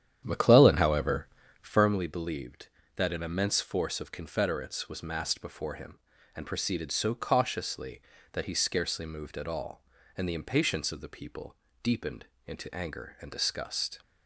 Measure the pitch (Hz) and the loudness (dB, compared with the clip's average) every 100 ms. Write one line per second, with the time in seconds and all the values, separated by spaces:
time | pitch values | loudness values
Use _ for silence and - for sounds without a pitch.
0 | _ _ - 80 - 120 127 76 80 73 | _ _ -6 2 10 12 12 8 4 4
1 | 69 71 - - - _ - - 104 101 | 2 -2 -4 -20 -20 _ 0 4 6 4
2 | 87 85 85 73 64 - - _ _ - | -2 -4 -4 -6 -8 -14 -20 _ _ -2
3 | 92 85 82 87 98 - - 95 80 - | -2 0 -2 0 0 0 -2 -2 -2 -4
4 | - - 82 - 95 78 67 - - - | -8 -10 -6 -2 0 -2 -6 -8 -8 -8
5 | 80 80 82 - 85 - 76 71 - - | -6 -4 -4 -4 -6 -8 -8 -8 -12 -16
6 | _ _ _ - 78 87 - 87 80 - | _ _ _ -12 -6 -4 -2 -4 -2 -2
7 | 110 117 - 127 127 - - - 65 - | -2 -2 2 2 2 -4 -6 -8 -10 -12
8 | - - - - 82 87 - 92 85 - | -20 -20 -10 -8 -4 -2 0 0 -2 -4
9 | 80 78 73 - 76 80 62 - _ - | -6 -8 -8 -8 -6 -6 -6 -12 _ -20
10 | - - 90 82 - 135 165 85 - 73 | -12 -4 -2 -2 0 0 0 -2 -4 -6
11 | 76 - 71 - - - _ _ - 117 | -10 -10 -12 -10 -12 -16 _ _ -2 -2
12 | 82 62 - _ - 90 - 90 85 71 | -4 -8 -16 _ -12 -10 -8 -8 -8 -8
13 | - - - - - - - - - - | -14 -14 -12 -4 -4 -4 -6 -6 -6 -8
14 | _ _ | _ _